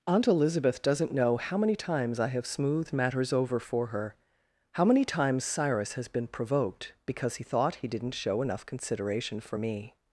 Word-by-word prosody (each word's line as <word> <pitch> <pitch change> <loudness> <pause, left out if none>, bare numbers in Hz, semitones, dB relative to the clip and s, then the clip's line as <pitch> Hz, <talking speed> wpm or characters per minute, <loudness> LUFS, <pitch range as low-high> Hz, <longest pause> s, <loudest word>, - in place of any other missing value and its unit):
Aunt 205 +8 +4
Elizabeth 155 - +4
doesn't 145 +3 +1
know 120 -3 +4
how 180 +10 -3
many 215 +1 +3
times 130 - -2
I 115 - +2
have 125 -2 -3
smoothed 150 +3 -1
matters 130 -1 +1
over 130 -2 +2
for 120 0 -2
her, 105 -1 -5 0.6
how 175 - +3
many 255 +6 +7
times 135 - +1
Cyrus 125 -10 0
has 125 -3 -6
been 120 -1 -3
provoked 120 -3 -2
because - - -3
he - - -9
thought - - +1
he - - -7
didn't 120 +3 -5
show - - -1
enough 130 -1 -3
consideration 110 -4 -4
for 110 0 -7
me. 110 +1 -5
130 Hz, 185 wpm, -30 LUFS, 120-150 Hz, 0.6 s, many